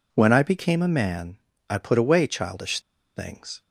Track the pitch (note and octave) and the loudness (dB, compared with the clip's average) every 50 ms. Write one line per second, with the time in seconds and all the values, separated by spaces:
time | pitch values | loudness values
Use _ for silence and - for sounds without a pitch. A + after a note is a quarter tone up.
0 | _ _ _ - A2 A2 A#2 C3+ C#3+ - F#3+ F3+ - - E3+ E3+ F3 F3+ E3+ C#3+ | _ _ _ 4 6 6 6 4 4 2 -2 -2 -2 -2 -2 0 0 -2 0 -2
1 | G#2+ F#2 F2 E2+ E2+ F2 F#2 _ _ _ _ _ _ _ G2+ G2+ - - A#2+ A#2 | -2 -2 -4 -8 -10 -12 -14 _ _ _ _ _ _ _ -6 -6 -2 0 0 2
2 | A#2 C3 E3 F3+ D#3 - - - G#2+ F2+ F#2+ G2+ G2 - - - _ _ _ _ | 4 4 2 2 2 -2 -4 -8 -8 -8 -8 -12 -10 -8 -8 -8 _ _ _ _
3 | _ _ _ - F2+ F2 - _ - - - - _ _ | _ _ _ -12 -12 -12 -14 _ -16 -18 -18 -18 _ _